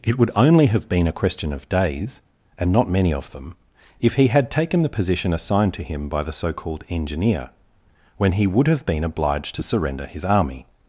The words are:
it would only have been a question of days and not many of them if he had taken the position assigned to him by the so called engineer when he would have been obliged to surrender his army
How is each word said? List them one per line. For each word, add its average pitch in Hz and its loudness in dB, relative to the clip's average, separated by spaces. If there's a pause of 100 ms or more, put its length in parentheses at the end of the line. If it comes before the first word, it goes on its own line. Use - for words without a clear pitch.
it 120 0
would 120 2
only 151 6
have 104 0
been 87 2
a 80 -2
question 82 -2
of 69 -12
days 92 -2 (360)
and 90 0
not 110 2
many 90 2
of 69 -6
them 69 -16 (440)
if 120 2
he 135 4
had 120 2
taken 165 0
the 156 0
position 90 -2
assigned 98 0
to 92 -10
him 73 -8
by 76 -4
the 78 -6
so 85 -4
called 78 -8
engineer 80 -2 (680)
when 98 2
he 101 2
would 117 2
have 160 0
been 80 -2
obliged 76 -2
to - -6
surrender 69 -2
his 78 -12
army 80 0 (220)